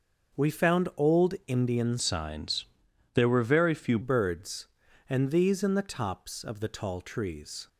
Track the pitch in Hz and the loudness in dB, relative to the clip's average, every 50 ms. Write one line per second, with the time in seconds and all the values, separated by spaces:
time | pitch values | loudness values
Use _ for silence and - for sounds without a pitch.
0 | _ _ _ _ _ _ _ - 143 156 147 - 185 170 175 180 180 175 - - | _ _ _ _ _ _ _ -2 0 0 0 2 2 4 4 2 0 -2 -2 2
1 | 147 151 165 170 180 180 185 - _ - 127 123 123 120 120 120 117 120 120 123 | 2 4 6 6 4 2 0 -6 _ -2 0 0 2 2 0 0 0 0 -2 -2
2 | - - - 80 78 78 78 76 - - - - - _ _ _ _ _ _ _ | -2 -2 -2 -2 -4 -6 -8 -8 -6 -6 -6 -6 -6 _ _ _ _ _ _ _
3 | _ _ _ 127 120 120 123 123 117 110 147 165 175 170 156 - - - 120 107 | _ _ _ 2 4 4 4 2 4 4 4 4 4 2 0 -2 0 0 0 0
4 | 135 123 135 120 101 92 85 82 - - - - - _ _ _ _ _ _ _ | 2 0 2 2 2 0 -2 -4 -8 -12 -12 -12 -14 _ _ _ _ _ _ _
5 | _ - 139 131 135 135 151 175 180 190 196 180 208 196 196 196 196 - - - | _ -4 -2 0 0 2 2 2 2 2 2 0 0 0 0 0 -2 -4 -6 -4
6 | 117 98 90 - _ - - - - - 110 104 107 107 - - - 98 90 90 | -4 -4 -4 -8 _ -14 -14 -12 -10 -10 -6 -6 -6 -6 -6 -6 -6 -6 -6 -6
7 | - - - 127 107 90 80 73 73 - - - - _ _ | -8 -8 -6 -6 -6 -4 -6 -10 -14 -14 -14 -14 -14 _ _